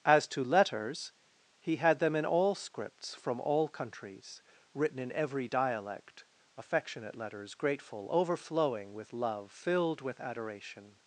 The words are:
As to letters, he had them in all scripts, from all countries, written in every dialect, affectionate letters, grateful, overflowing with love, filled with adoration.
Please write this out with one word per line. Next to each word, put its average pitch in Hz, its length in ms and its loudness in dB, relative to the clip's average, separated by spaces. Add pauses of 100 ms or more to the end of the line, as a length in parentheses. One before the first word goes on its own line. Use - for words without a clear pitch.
As 151 240 8
to 139 140 -2
letters, 127 680 2 (480)
he 165 160 0
had 160 240 6
them 156 160 2
in 156 100 2
all 185 300 4
scripts, - 580 -10
from 123 260 -4
all 147 280 2
countries, - 760 -10 (320)
written 139 240 -2
in 127 140 -6
every 139 360 -2
dialect, 117 800 -2 (320)
affectionate 127 600 -4
letters, 104 400 -8
grateful, 139 560 -2
overflowing 156 840 0
with 107 180 -10
love, 110 380 -2
filled 175 500 0
with 131 200 -6
adoration. 107 720 -8 (160)